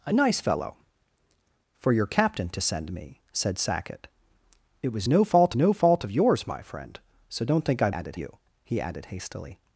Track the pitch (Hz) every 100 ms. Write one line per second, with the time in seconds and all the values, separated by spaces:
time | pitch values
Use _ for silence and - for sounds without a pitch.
0 | - 233 269 - - 76 76 - _ _
1 | _ _ _ _ _ _ _ _ 131 113
2 | 101 - 214 - 87 - - 85 80 87
3 | 71 - _ - 104 95 - 82 - -
4 | - _ _ _ _ _ _ _ 131 110
5 | 98 185 214 175 175 117 175 208 170 170
6 | 104 110 240 185 - 69 - 73 65 -
7 | _ _ _ - 113 156 - - 107 85
8 | 76 82 71 - _ _ _ 117 73 80
9 | - 92 - 98 87 95 _